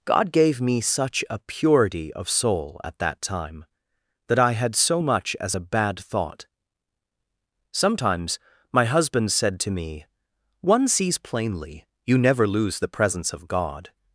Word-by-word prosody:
God 195 - +2
gave 160 -4 +4
me 125 -1 0
such 135 +4 +1
a 115 - -7
purity 100 - +1
of - - -9
soul - - 0
at - - -11
that - - -3
time, 80 -4 -7 0.6
that 120 +2 +2
I 120 -1 +5
had 115 -1 -2
so 170 +7 +5
much 135 -8 0
as 100 -1 -2
a 95 - -3
bad 100 +2 -2
thought. 95 - -6 1.3
Sometimes 95 - 0 0.3
my 125 -1 +4
husband 130 - +1
said 95 -1 +1
to 105 - -1
me, 80 -4 -8 0.5
"One 230 +8 +4
sees 190 -7 +3
plainly 110 -9 -7 0.2
you 125 +1 +4
never 125 -3 +4
lose 100 -4 -1
the - - -2
presence 90 -5 -1
of 85 - -14
God." 85 -6 -5
110 Hz, 155 wpm, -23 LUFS, 90-130 Hz, 1.3 s, I